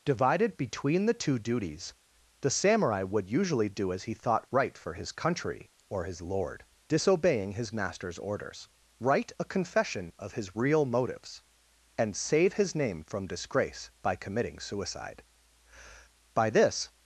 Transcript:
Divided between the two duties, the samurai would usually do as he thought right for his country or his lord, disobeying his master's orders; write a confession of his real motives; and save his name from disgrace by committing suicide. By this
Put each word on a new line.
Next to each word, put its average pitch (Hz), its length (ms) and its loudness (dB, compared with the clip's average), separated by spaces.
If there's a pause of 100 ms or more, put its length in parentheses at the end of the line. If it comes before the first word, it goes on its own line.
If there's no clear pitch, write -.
Divided 147 540 2
between 147 480 0
the 233 80 4
two 151 240 0
duties, 104 560 -4 (480)
the 139 80 2
samurai 151 540 4
would 95 260 0
usually 135 400 2
do 98 240 -2
as 92 100 -4
he 113 120 -6
thought - 340 0
right 123 260 2
for 85 200 -10
his 87 160 -10
country - 580 -4 (200)
or 92 160 -2
his 87 180 -8
lord, 87 420 -4 (220)
disobeying 156 640 2
his 113 200 -6
master's 92 460 -4
orders; - 500 -8 (320)
write 139 380 0
a 170 80 -2
confession 170 720 -2
of 101 160 -12
his 95 220 -8
real 143 300 4
motives; 120 580 -2 (560)
and 107 180 0
save 170 360 4
his 196 200 0
name 104 300 -2
from 98 240 -6
disgrace 90 640 -4 (100)
by 95 140 0
committing 98 420 -4
suicide. - 680 -8 (1080)
By 113 160 4
this 156 420 4 (140)